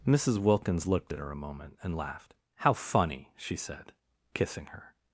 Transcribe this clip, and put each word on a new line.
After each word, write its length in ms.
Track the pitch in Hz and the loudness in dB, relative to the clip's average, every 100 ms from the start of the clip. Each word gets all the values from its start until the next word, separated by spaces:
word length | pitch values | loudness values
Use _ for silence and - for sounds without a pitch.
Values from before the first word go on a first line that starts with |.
Missus 360 | 131 143 - 107 | 4 4 4 4
Wilkins 480 | 101 104 - 87 90 | 4 4 2 0 2
looked 260 | 92 - | 0 0
at 80 | 73 | -8
her 100 | 71 | -8
a 60 | 73 | -8
moment, 420 | 73 71 73 - | -8 -10 -14 -8
and 100 | 92 | -6
laughed. 400 | 82 69 67 - - _ _ | -4 -6 -10 -16 -20 _ _
"How 160 | 147 | 2
funny," 600 | 120 - 113 85 67 - - | 2 2 2 2 -2 -14 -16
she 220 | - 90 | -8 -6
said, 340 | - 73 - _ _ _ _ | -6 -12 -16 _ _ _ _
kissing 340 | - 123 - 76 | -2 -2 -2 -12
her. 280 | - - _ _ | -16 -18 _ _